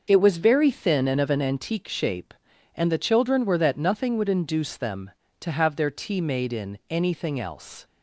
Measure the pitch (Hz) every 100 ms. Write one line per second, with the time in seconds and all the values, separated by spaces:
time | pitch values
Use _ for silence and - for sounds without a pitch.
0 | - 196 202 170 202 269 302 - - 147
1 | 131 139 143 143 135 135 - 220 - -
2 | 123 90 - - _ _ _ - 170 160
3 | - 226 247 262 214 175 156 139 165 208
4 | 247 226 202 185 160 156 151 - 117 98
5 | 95 _ _ _ - 143 160 147 147 -
6 | - 190 160 127 127 117 98 101 _ 165
7 | 180 165 165 139 92 76 - - - _